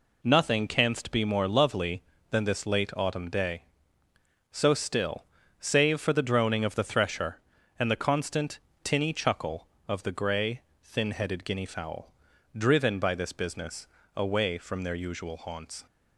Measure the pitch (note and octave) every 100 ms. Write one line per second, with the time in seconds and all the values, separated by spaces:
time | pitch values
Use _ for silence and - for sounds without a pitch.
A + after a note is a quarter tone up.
0 | _ _ A#2+ D3+ - A2 G#2+ - A#2+ A#2
1 | - A2+ G#2 G2+ F#2+ A2+ D3 G2+ F2 F2
2 | _ _ _ A2 G#2 G2 G#2+ G2+ G2 -
3 | F#2+ F2+ F2 G2+ F2+ E2+ _ _ _ _
4 | _ _ _ _ _ - D3 D3 - B2
5 | F2 - _ _ _ _ - C#3+ D3+ D#3
6 | - D3+ B2 A#2+ A2+ A2 G#2+ - G2+ A#2+
7 | G2+ - E2+ - _ _ _ _ A#2 A2
8 | - C#3+ - D#3 D3 - _ _ - C#3+
9 | D3+ D#3 - - D#2+ D#2+ - _ - G2
10 | G2 F#2 G2+ G2+ G#2+ A#2 _ _ - -
11 | G#2+ F#2+ G2 F2+ - F#2+ F#2+ - D#2+ E2
12 | - _ _ _ _ A2 A2 D3+ B2+ G2+
13 | F#2+ F2+ F2 - F2+ F2+ E2 - - _
14 | _ - G2 G#2 G2+ F2 - F#2 F2+ F2
15 | F2+ E2+ E2+ D#2+ - E2 D#2+ - - _
16 | _